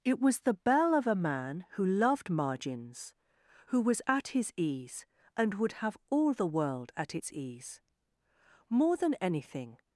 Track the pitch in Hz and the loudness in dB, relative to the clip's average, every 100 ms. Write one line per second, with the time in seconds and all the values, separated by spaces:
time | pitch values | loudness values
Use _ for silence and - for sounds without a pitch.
0 | - 262 262 233 - 214 240 277 339 311 | 0 4 4 4 0 0 2 4 4 4
1 | 240 202 165 135 131 156 - - 190 190 | 2 0 0 -2 -4 -8 -10 -2 2 4
2 | 233 277 - 160 139 127 143 123 120 123 | 2 2 0 0 0 -2 -6 -8 -10 -14
3 | - _ _ _ _ - - 254 233 233 | -18 _ _ _ _ -20 -2 2 2 0
4 | - 269 - 269 220 - 160 135 123 - | 0 -2 0 -2 -2 -2 -2 -2 -8 -16
5 | - _ _ - 220 196 220 - 220 - | -20 _ _ -2 0 0 -2 -2 -6 -6
6 | _ 285 302 262 180 156 147 131 120 - | _ 2 2 2 0 0 0 -2 -8 -8
7 | 151 - - 151 131 120 - - _ _ | -6 -6 -8 -8 -10 -10 -16 -18 _ _
8 | _ _ _ _ _ _ _ 233 320 349 | _ _ _ _ _ _ _ 2 4 2
9 | 339 285 185 156 - 139 120 113 _ | 0 0 0 -2 -4 -12 -12 -18 _